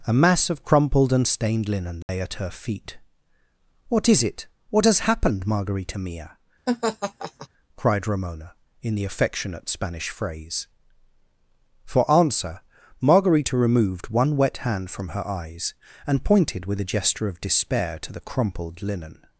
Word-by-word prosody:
A 110 - +1
mass 175 +9 +6
of 165 -5 -5
crumpled 140 -3 +4
and 125 -2 +4
stained 110 -2 0
linen 90 -4 -4
lay 95 +2 -6
at 95 +1 -6
her 95 -3 -6
feet. 105 +2 -9 0.9
"What 230 0 +2
is 225 - +7
it? - - -5 0.2
What 215 0 +4
has 220 -4 +6
happened, 160 - +1
Margarita 100 -2 -3
mia?" 85 -4 -10 1.4
cried 115 -6 +1
Ramona, 90 -4 -5 0.3
in 115 -3 -3
the 100 - -3
affectionate 95 - -3
Spanish 85 -4 -4
phrase. 80 0 -6 1.2
For - - +2
answer, 145 - +3 0.4
Margarita 155 -3 +5
removed 115 -6 +2
one 125 +6 +2
wet 135 -1 +2
hand 95 -7 -4
from 95 -2 -8
her 100 +5 -5
eyes, 85 -4 -5 0.3
and 140 -2 0
pointed 175 - +3
with 100 +1 -4
a 100 -2 -4
gesture 105 +1 +1
of 90 -3 -8
despair - - +1
to - - -9
the - - -11
crumpled 90 -8 -4
linen. 90 -6 -7
105 Hz, 145 wpm, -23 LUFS, 90-135 Hz, 1.4 s, is